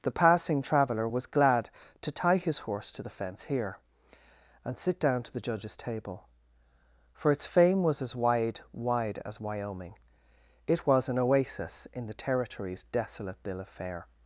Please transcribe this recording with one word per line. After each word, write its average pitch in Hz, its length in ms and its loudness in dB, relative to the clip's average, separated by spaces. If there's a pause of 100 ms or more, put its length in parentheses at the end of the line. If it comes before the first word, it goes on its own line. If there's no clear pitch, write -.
The 135 80 0
passing 165 520 4
traveller 123 440 2
was 120 200 -2
glad 131 420 4 (340)
to 147 100 -4
tie 180 260 2
his 170 220 0
horse 104 320 -6
to - 100 -10
the - 140 -10
fence 95 300 -8
here, 110 340 -4 (840)
and 127 140 -6
sit 185 200 0
down 127 260 2
to - 100 -14
the 117 80 -6
Judge's 110 340 -6
table. 107 540 -8 (840)
For 147 200 2
its - 160 -2
fame 185 340 6
was 156 180 2
as 127 140 -4
wide 117 460 2 (100)
wide 117 540 -2
as 107 160 -10
Wyoming. 101 540 -6 (720)
It 170 200 0
was 131 220 4
an 123 100 0
oasis 127 760 0
in 123 100 -8
the 107 100 -10
Territory's 113 680 -4
desolate 110 600 -6
bill 92 180 -4
of 92 80 -10
fare. 90 380 -8 (180)